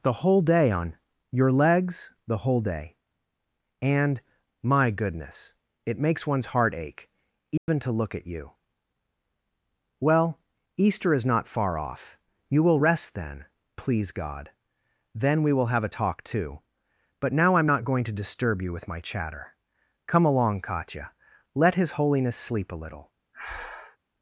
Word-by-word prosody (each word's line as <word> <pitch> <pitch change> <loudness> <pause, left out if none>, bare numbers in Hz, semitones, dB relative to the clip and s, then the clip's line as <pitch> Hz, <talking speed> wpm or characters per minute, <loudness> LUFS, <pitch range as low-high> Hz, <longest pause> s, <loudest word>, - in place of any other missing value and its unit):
The 130 -3 0
whole 190 +2 +5
day 165 -6 +5
on 85 -4 -4 0.3
your 130 +1 +3
legs, 170 +6 +3
the 115 -2 -2
whole 125 +1 +1
day.... 85 -6 -6 0.9
And, 140 -1 +1 0.4
my 135 0 +4
goodness, 95 -9 -6 0.3
it 115 0 -4
makes 160 +3 0
one's 130 -6 -2
heart 115 -4 +4
ache 80 -3 -11 0.4
even 155 0 -1
to 125 - -3
look 110 -3 -3
at - - -9
you! 80 -5 -11 1.5
Well, 160 +2 +3 0.4
Easter 195 -3 +3
is 130 -4 0
not 115 -3 +1
far 95 -7 -2
off; 70 -5 -10 0.3
you 150 +3 +4
will 165 -3 +5
rest 160 +2 +2
then, 75 -5 -11 0.3
please 105 -7 -2
God. 70 -1 -9 0.6
Then 140 +7 +1
we 150 -1 +3
will 130 -3 +2
have 120 -1 +1
a 105 - -4
talk, - - -3
too, - - -6 0.6
but 135 -2 -2
now 175 +4 +5
I'm 160 -3 +4
not 145 -1 +2
going 130 -2 0
to 110 -3 -6
disturb 110 0 -1
you 90 -2 -5
with 85 +4 -11
my 85 -3 -7
chatter. 85 - -8 0.5
Come 170 0 +5
along, 120 -9 +2
Katya; - - -8 0.4
let 170 +6 +5
his 185 -3 +1
holiness 140 -5 +1
sleep 100 -6 -3
a 80 -2 -10
little." 75 -3 -16
125 Hz, 150 wpm, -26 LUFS, 100-150 Hz, 1.5 s, whole